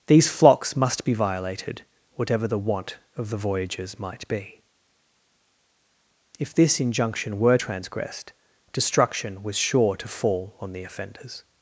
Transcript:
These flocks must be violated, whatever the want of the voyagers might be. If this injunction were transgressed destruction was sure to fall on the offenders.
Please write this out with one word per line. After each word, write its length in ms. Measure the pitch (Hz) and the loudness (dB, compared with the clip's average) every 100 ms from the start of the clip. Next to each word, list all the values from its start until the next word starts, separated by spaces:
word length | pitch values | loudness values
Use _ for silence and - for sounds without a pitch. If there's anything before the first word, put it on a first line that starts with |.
| - | 8
These 200 | 151 160 | 8 8
flocks 480 | - 156 131 - | 8 8 8 0
must 280 | 135 131 - | -2 0 0
be 100 | - | -2
violated, 720 | 110 101 92 92 95 - - - _ _ | 0 -2 -2 -6 -8 -10 -12 -16 _ _
whatever 320 | - 120 113 110 | -8 -2 0 0
the 100 | 107 | -2
want 400 | 104 98 90 - _ | -2 -4 -6 -16 _
of 140 | - 107 | -10 -6
the 80 | 107 | -4
voyagers 640 | 104 95 92 - 95 - | -2 -2 -4 -6 -10 -10
might 280 | 95 90 - | -10 -10 -6
be. 340 | 107 98 - _ _ _ _ _ _ _ _ _ _ _ _ _ _ _ _ _ - | -6 -8 -20 _ _ _ _ _ _ _ _ _ _ _ _ _ _ _ _ _ -10
If 140 | 139 | -2
this 260 | - 165 - | 4 4 4
injunction 600 | 123 113 117 110 110 101 | 0 0 -2 -4 -6 2
were 180 | 117 | 4
transgressed 800 | 123 - 95 - - - - - _ _ _ _ | 4 0 -8 -8 -8 -8 -10 -16 _ _ _ _
destruction 680 | - - - 123 - 107 95 | -4 0 2 2 0 -10 -10
was 140 | 104 101 | -8 -4
sure 400 | - 135 113 - | 0 2 2 0
to 100 | 113 | -8
fall 480 | - 113 92 95 - | -2 -2 -2 -6 -12
on 120 | 95 | -12
the 120 | 92 | -10
offenders. 580 | 90 - 98 107 123 - _ _ | -12 -12 -12 -14 -16 -18 _ _